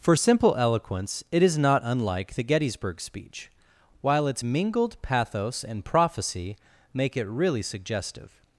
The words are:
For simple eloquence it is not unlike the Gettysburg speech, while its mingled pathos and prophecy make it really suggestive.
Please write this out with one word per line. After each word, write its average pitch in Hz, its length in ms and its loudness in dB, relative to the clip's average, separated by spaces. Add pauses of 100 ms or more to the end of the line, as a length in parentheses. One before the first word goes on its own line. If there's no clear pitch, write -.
For 170 140 6
simple 233 440 4
eloquence 110 720 -2
it 170 140 4
is 175 140 4
not 139 260 4
unlike 110 520 -2
the 127 80 -4
Gettysburg 120 580 -2
speech, - 500 -14 (520)
while 147 240 2
its 123 180 -4
mingled 208 600 -2
pathos 120 600 -2
and 107 220 -8
prophecy 107 720 0 (360)
make 131 220 -2
it 110 140 -2
really 131 340 0
suggestive. - 800 -8 (160)